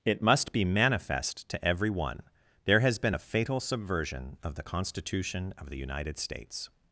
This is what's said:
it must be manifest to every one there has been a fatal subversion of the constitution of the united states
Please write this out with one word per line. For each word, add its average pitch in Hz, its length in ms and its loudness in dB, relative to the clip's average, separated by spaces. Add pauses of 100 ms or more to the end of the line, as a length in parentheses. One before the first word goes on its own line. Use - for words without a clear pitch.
it 107 180 2
must 117 300 4
be 107 140 2
manifest 101 840 0
to - 140 -6
every 90 260 2
one 82 320 -2 (440)
there 104 160 8
has 123 180 4
been 110 160 2
a - 60 -2
fatal 113 400 0
subversion 80 840 -4
of 78 120 -4
the - 80 -8
constitution 92 960 -4
of 69 120 -12
the 67 80 -8
united 71 400 -4
states - 520 -8 (220)